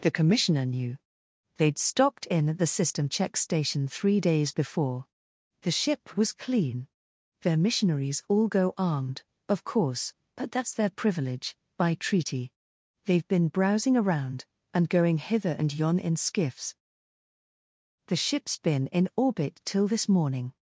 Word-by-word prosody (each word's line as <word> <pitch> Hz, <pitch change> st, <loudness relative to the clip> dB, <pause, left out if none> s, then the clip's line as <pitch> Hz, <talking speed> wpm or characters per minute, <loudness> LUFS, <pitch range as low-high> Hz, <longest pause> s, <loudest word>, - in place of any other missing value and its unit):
The 165 Hz, -, +3 dB
Commissioner 165 Hz, -, +4 dB
knew. 125 Hz, 0 st, -4 dB, 0.6 s
They'd 150 Hz, -2 st, +3 dB
stopped 270 Hz, +1 st, +2 dB
in 160 Hz, -5 st, +1 dB
at 160 Hz, -, -2 dB
the 170 Hz, -, +2 dB
system 155 Hz, -3 st, +1 dB
check 190 Hz, +7 st, -2 dB
station 145 Hz, -4 st, 0 dB
three 200 Hz, +9 st, +1 dB
days 155 Hz, -7 st, +2 dB
before. 135 Hz, -4 st, -2 dB, 0.6 s
The 175 Hz, -, 0 dB
ship 290 Hz, -, -1 dB
was 215 Hz, 0 st, +1 dB
clean. 135 Hz, -, -2 dB, 0.5 s
"Their 170 Hz, -3 st, +2 dB
missionaries 160 Hz, -, +1 dB
all 210 Hz, +2 st, +4 dB
go 190 Hz, -3 st, +2 dB
armed, 145 Hz, -8 st, -2 dB, 0.3 s
of 205 Hz, -4 st, 0 dB
course; 135 Hz, -, -1 dB, 0.2 s
but 265 Hz, -, -7 dB
that's 255 Hz, -1 st, -2 dB
their 210 Hz, -3 st, 0 dB
privilege 140 Hz, -, -3 dB, 0.2 s
by 170 Hz, -2 st, +2 dB
treaty. 135 Hz, -, -2 dB, 0.5 s
They've 175 Hz, -4 st, +2 dB
been 175 Hz, -4 st, +3 dB
browsing 205 Hz, -, +3 dB
around 145 Hz, -, -1 dB, 0.3 s
and 175 Hz, -3 st, +2 dB
going 170 Hz, -2 st, +4 dB
hither 185 Hz, -1 st, -1 dB
and 150 Hz, -1 st, 0 dB
yon 160 Hz, +4 st, +1 dB
in 165 Hz, -3 st, -1 dB
skiffs. 160 Hz, -, -2 dB, 1.3 s
The 180 Hz, -, -1 dB
ship's 290 Hz, -, 0 dB
been 140 Hz, -6 st, 0 dB
in 185 Hz, +1 st, +3 dB
orbit 230 Hz, -, 0 dB
till 200 Hz, +1 st, +1 dB
this 225 Hz, -1 st, 0 dB
morning." 135 Hz, -9 st, +1 dB
170 Hz, 145 wpm, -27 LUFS, 145-200 Hz, 1.3 s, Commissioner